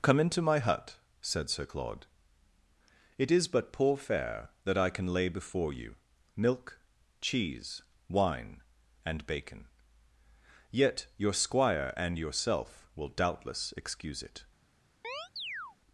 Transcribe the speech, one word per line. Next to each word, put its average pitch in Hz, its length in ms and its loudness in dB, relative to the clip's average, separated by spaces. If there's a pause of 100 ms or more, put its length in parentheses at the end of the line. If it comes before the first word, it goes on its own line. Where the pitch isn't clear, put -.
"Come 143 180 6
into 170 220 2
my 156 160 4
hut," - 400 0 (240)
said - 260 -2
Sir 69 200 -4
Claude. 60 420 -6 (1120)
"It 135 140 4
is 175 160 4
but - 240 2
poor 139 240 4
fare 67 540 -4 (120)
that 95 160 2
I 92 120 4
can 92 180 -4
lay 90 200 2
before 85 440 -2
you 57 240 -12 (400)
milk, 123 440 0 (400)
cheese, 73 640 -4 (260)
wine, 80 540 0 (420)
and 80 220 -4
bacon 67 400 -6 (1040)
yet 127 360 2 (100)
your 101 160 2
squire 95 600 2
and 87 220 -2
yourself 80 680 -4 (100)
will 73 120 -6
doubtless - 680 -4
excuse - 440 -8
it. - 240 -16 (1500)